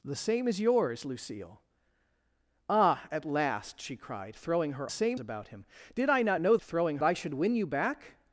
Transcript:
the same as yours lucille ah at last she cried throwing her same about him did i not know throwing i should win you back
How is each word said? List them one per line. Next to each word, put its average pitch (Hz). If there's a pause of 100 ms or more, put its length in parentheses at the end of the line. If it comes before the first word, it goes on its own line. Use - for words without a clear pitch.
the 139
same 240
as 202
yours 208
lucille 107 (1040)
ah 196
at 156
last 143
she -
cried 110
throwing 165
her 135
same 233
about 110
him 101 (280)
did 262
i 262
not 190
know 196
throwing 165
i 165
should 156
win 180
you 220
back 160 (160)